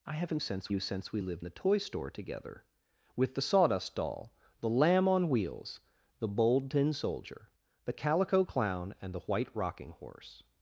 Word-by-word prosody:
I 155 - -7
haven't 155 -1 -2
since 100 -8 -4
you 100 -1 -1
since 95 0 -5
we 105 - -1
lived 90 -3 -5
the 90 - -7
toy 195 - +2
store 200 - -5
together, - - -10 0.5
with 130 +1 +1
the 135 - -1
Sawdust 140 - +4
Doll, - - -5 0.3
the 115 - -1
Lamb 175 +10 +5
on 185 -3 +4
Wheels, 110 -9 -2 0.4
the 110 - -1
Bold 120 +6 +3
Tin 145 +2 +3
Soldier, 145 - -6 0.4
the - - -3
Calico 190 +5 +3
Clown 100 - -2
and 95 -1 -9
the 90 - -5
White - - -2
Rocking - - -4
Horse." - - -16
130 Hz, 175 wpm, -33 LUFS, 95-160 Hz, 0.5 s, Lamb